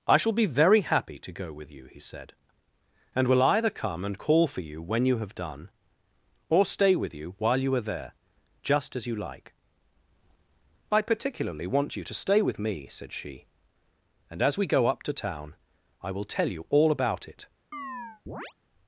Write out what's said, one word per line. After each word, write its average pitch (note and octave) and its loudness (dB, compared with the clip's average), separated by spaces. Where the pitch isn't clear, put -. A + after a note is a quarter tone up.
"I C3+ 6
shall A3 2
be A3 4
very E3+ 6
happy B2 -2
to - -12
go F2 -8
with D2 -12
you," C2+ -16
he - -20
said, - -14
"and B2+ 2
will B2+ 6
either G#3 4
come F2 -4
and G2+ -4
call E3 4
for - -6
you D#2 -8
when A2 0
you B2+ 4
have G#2+ -6
done, D#2 -8
or F3+ 6
stay G3 4
with G#2+ -2
you D#2 -8
while A#2 2
you C3+ 0
are B2 2
there, E2+ -6
just C#3+ 0
as A#2+ -6
you A#2 -2
like." D2+ -10
"I G#3 4
particularly G#2 -2
want C#3 0
you F#2 -6
to A2+ -8
stay G#3 2
with C#3+ 0
me," G2 -4
said - -12
she, - -10
"and E2+ -8
as C#3 2
we G3 0
go C3 4
up C3 0
to C#3+ -4
town D2+ -6
I F#2+ -6
will G2 -4
tell E3+ -2
you E2+ -6
all D#3 6
about B2 -2
it." - -18